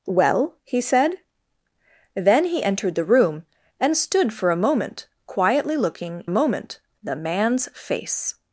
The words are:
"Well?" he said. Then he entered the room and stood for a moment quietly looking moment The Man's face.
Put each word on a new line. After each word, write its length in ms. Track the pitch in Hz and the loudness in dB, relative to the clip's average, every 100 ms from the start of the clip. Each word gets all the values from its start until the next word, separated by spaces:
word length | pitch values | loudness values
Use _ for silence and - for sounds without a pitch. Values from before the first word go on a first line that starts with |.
"Well?" 500 | - 180 147 170 311 _ | 0 2 4 2 -2 _
he 180 | _ 247 | _ -4
said. 360 | 247 254 302 370 _ _ _ _ _ _ _ _ _ | 2 2 2 -2 _ _ _ _ _ _ _ _ _
Then 300 | - 185 247 | 0 4 4
he 180 | 349 330 | 2 0
entered 320 | 196 196 190 | -2 -2 -2
the 100 | 165 | -2
room 400 | 165 254 180 156 - _ _ _ | 2 4 4 0 -14 _ _ _
and 160 | 269 | -2
stood 380 | 320 - 381 254 | 0 0 0 0
for 180 | 220 180 | 0 -2
a 40 | |
moment 520 | 170 214 285 - - - _ | 2 0 0 -4 -12 -20 _
quietly 520 | - - 185 277 - 311 | -10 0 0 0 -2 -2
looking 480 | 185 - 170 170 - | -2 -4 -10 -8 -4
moment 520 | 190 294 165 - - _ _ | 0 0 -2 -8 -20 _ _
The 140 | 208 139 | -10 -6
Man's 540 | 160 180 226 254 - | -4 -2 0 -2 -4
face. 600 | - - 101 - - - - _ | -14 -8 -8 -6 -8 -8 -12 _